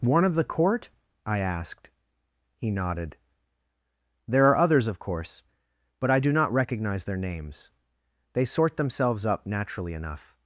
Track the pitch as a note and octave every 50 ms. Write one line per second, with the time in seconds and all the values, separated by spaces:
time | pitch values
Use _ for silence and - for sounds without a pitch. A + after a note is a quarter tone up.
0 | A#2+ A#2+ C#3 E3 F3+ F#3+ D#3+ E3 D#3 - - - E3 F#3 A3+ A#3 - - _ _
1 | _ _ _ _ _ G#2 G#2+ G2+ F#2+ F#2 F2 E2+ E2+ - - _ - - _ _
2 | _ _ _ _ _ _ _ _ _ _ _ _ - A2 G2+ G2 F#2 F2+ F2 E2+
3 | E2+ D2+ - _ _ _ _ _ _ _ _ _ _ _ _ _ _ _ _ _
4 | _ _ _ _ _ - A#2 C3+ C3+ C#3 C#3 - E3+ D#3+ D#3 C3+ A2+ A2 F#2+ -
5 | - G2+ F2+ E2 E2 - - - _ _ _ _ _ _ _ _ _ _ _ _
6 | - B2+ C3 C3+ C3 C#3+ C#3+ D#3+ D#3 G2+ A2+ C3 B2+ - B2+ G#2+ A2 G#2 G2 F#2+
7 | - - G2 F#2+ F#2 F#2 F2 E2 D2+ D2+ C#2+ - - - _ _ _ _ _ _
8 | _ _ _ _ _ _ _ B2+ C3 B2 - - D#3+ D#3+ - - D3 C3 - -
9 | C3 B2 A#2+ G#2 G2+ A2 G2 - _ F#2+ G#2 G2+ G#2 - - - F2+ F2 E2 D#2+
10 | E2 D#2 D2 C#2+ - _ _ _ _